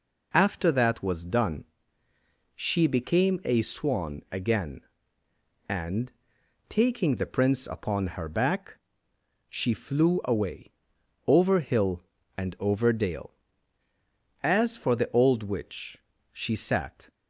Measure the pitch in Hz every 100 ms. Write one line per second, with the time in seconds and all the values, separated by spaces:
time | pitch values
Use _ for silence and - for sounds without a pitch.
0 | _ _ _ 156 196 - 175 135 117 117
1 | 98 85 85 117 104 76 - _ _ _
2 | _ _ _ _ _ - - 175 160 127
3 | - 175 190 185 - 120 110 - 147 110
4 | 80 73 _ 98 95 110 82 65 _ _
5 | _ _ _ _ _ _ - 98 85 98
6 | 123 _ _ _ _ _ _ - 247 247
7 | 165 113 95 - 131 135 - - - 101
8 | 95 - 80 87 131 190 - - _ _
9 | _ _ _ _ _ - - 107 - 143
10 | 165 180 - 110 95 - - _ _ _
11 | _ _ - 151 185 190 143 120 98 90
12 | _ _ _ - 95 85 101 104 117 113
13 | 98 76 - _ _ _ _ _ _ _
14 | _ _ _ _ 147 196 233 - - 117
15 | - 120 131 120 101 92 - - - -
16 | _ _ _ - - 107 - 110 69 _
17 | - _